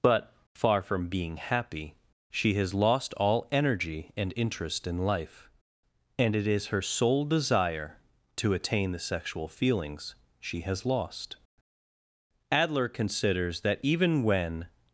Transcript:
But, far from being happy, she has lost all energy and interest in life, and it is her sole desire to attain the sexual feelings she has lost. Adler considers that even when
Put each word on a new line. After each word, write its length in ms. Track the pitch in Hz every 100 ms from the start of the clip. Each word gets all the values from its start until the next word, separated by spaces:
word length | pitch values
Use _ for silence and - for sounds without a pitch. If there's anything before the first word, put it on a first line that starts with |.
But, 320 | 127 113 - _ _
far 260 | - 117 101
from 280 | - 95 90
being 280 | 92 82 80
happy, 580 | - 123 - 78 78 - _ _ _
she 220 | - 113
has 180 | 101 95
lost 400 | 98 107 131 -
all 320 | - 101 117 -
energy 600 | 143 147 101 85 78 - -
and 160 | 92
interest 520 | - 113 - 82 - 87
in 180 | 87
life, 440 | 95 95 78 - - _ _ _ _ _ _ -
and 180 | 117
it 120 | 107 104
is 200 | 104 -
her 140 | 101
sole 440 | - - 117 135
desire 760 | 147 160 139 110 90 80 76 - _ _ _ -
to 160 | 110
attain 380 | 90 - 110 95
the 80 | 87
sexual 480 | - 85 - - 80
feelings 680 | - 127 110 73 73 - - _ _
she 220 | - 87
has 240 | 90 92
lost. 500 | 123 131 82 - - - _ _ _ _ _ _ _ _ _ _ _
Adler 380 | 143 165 143 123
considers 720 | - 107 - 107 90 87 85
that 180 | 104 101
even 420 | 135 165 180 156
when 440 | 110 95 85 82 85 _ _